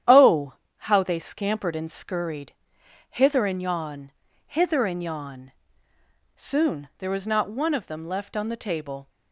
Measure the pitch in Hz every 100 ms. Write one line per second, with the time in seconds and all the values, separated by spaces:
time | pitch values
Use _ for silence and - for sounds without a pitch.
0 | - 269 254 160 143 _ _ _ - 208
1 | 185 170 - - 202 214 185 160 160 -
2 | - 180 170 151 139 _ _ _ _ -
3 | _ - 269 277 202 185 180 170 156 143
4 | 139 _ _ _ _ 302 349 294 208 175
5 | 170 156 143 131 131 _ _ _ _ _
6 | _ _ _ _ - 294 320 151 143 _
7 | 190 196 196 220 185 226 320 294 - 156
8 | 165 185 - 214 220 233 220 160 143 139
9 | 139 _ _